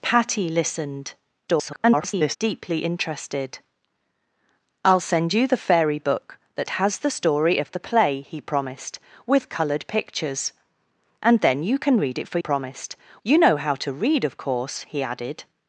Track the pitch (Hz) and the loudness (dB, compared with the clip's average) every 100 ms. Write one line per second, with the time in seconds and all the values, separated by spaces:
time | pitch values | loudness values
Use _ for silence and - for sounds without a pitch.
0 | - 247 233 - 170 165 - - 147 139 | 4 4 4 -2 0 0 0 -4 -6 -8
1 | 139 - _ _ - 160 - - 240 151 | -10 -16 _ _ -2 -2 0 0 4 4
2 | - 190 151 - 226 - - 160 165 175 | 0 0 0 0 -2 -4 -4 -4 -2 -4
3 | - 147 - 143 131 - _ _ _ _ | -6 -8 -6 -4 -4 -10 _ _ _ _
4 | _ _ _ _ _ _ _ _ 185 185 | _ _ _ _ _ _ _ _ 4 4
5 | - 165 165 208 254 240 - 170 156 151 | 4 0 2 0 2 0 2 2 2 0
6 | 143 127 - - _ - 139 - 196 - | -2 -2 -4 -20 _ -8 -6 -2 -2 0
7 | 294 - 170 147 160 180 147 175 - 233 | -4 0 0 2 2 0 -2 -8 0 2
8 | 170 139 139 156 - 143 135 135 - - | 2 0 -6 -12 -4 -4 -4 -10 -14 -16
9 | _ - - 269 - - 151 147 - 220 | _ -18 0 0 0 -2 0 0 -2 -4
10 | - - 151 135 - _ _ _ _ _ | -4 -6 -6 -4 -8 _ _ _ _ _
11 | _ _ 233 233 151 131 170 277 - 240 | _ _ 2 4 4 2 0 0 2 2
12 | 139 127 147 175 - 139 131 - - - | 2 -4 -4 -4 -2 -2 -2 -12 -16 -16
13 | - - 208 320 285 147 147 135 - 135 | -20 -10 2 6 6 4 0 -2 -4 -2
14 | 240 311 151 - 143 123 131 - - 147 | 0 2 0 -4 -4 -2 -4 -10 -8 -6
15 | 127 123 123 151 - _ | -4 -4 -8 -8 -16 _